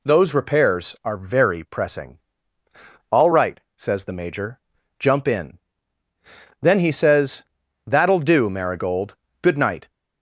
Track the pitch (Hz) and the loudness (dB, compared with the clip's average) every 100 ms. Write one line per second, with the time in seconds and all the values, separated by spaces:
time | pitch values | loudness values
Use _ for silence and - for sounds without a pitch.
0 | 139 156 185 139 - 147 123 90 - - | 4 4 4 0 0 2 2 0 -6 -10
1 | 117 104 92 127 117 85 80 - 92 - | -10 -8 -4 0 2 0 -8 -8 -6 -8
2 | 67 - _ _ _ _ _ _ - _ | -14 -20 _ _ _ _ _ _ -20 _
3 | _ 113 165 165 117 - _ - - 101 | _ 2 4 4 0 -4 _ -12 -6 -4
4 | 101 92 87 101 104 123 _ _ _ _ | -6 -10 -8 -8 -10 -12 _ _ _ _
5 | 135 139 139 107 73 - _ _ _ _ | 0 0 0 -4 -6 -16 _ _ _ _
6 | _ _ _ - - _ 156 196 170 143 | _ _ _ -20 -20 _ 0 2 0 2
7 | 156 147 135 - _ _ _ _ - 139 | 4 4 2 -6 _ _ _ _ -2 0
8 | 180 190 143 165 107 95 92 90 92 90 | 2 0 2 2 2 -4 -6 -4 -4 -4
9 | 104 _ _ _ 180 143 120 82 - _ | -6 _ _ _ -2 0 -2 -4 -16 _
10 | _ _ | _ _